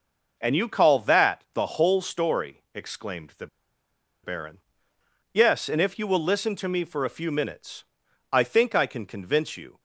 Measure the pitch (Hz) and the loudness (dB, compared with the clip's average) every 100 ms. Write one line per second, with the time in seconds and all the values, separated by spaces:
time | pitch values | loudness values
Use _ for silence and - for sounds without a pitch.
0 | _ _ _ _ 117 135 226 - 165 135 | _ _ _ _ -2 0 -2 4 6 6
1 | 107 175 139 87 _ 117 101 - 170 190 | 4 4 4 0 _ -4 -4 2 2 2
2 | 180 - 165 113 73 67 _ 104 - - | -2 -2 0 0 -4 -12 _ -14 -12 -10
3 | 107 90 76 _ 92 _ _ _ _ _ | -8 -8 -10 _ -16 _ _ _ _ _
4 | _ _ - 87 78 85 _ _ _ _ | _ _ -10 -8 -8 -14 _ _ _ _
5 | _ _ _ 196 233 135 - 151 185 - | _ _ _ 2 4 2 -2 0 -2 -2
6 | 208 185 160 196 226 202 185 180 170 151 | -2 0 0 -2 -2 -4 -4 -4 -4 -4
7 | 131 - 165 147 120 76 - - _ _ | -4 -4 -4 -2 -2 -6 -16 -18 _ _
8 | _ _ _ 131 123 220 240 180 135 127 | _ _ _ 0 4 2 2 0 0 -4
9 | 101 104 90 147 156 - 67 _ | -8 -10 -2 0 0 -10 -16 _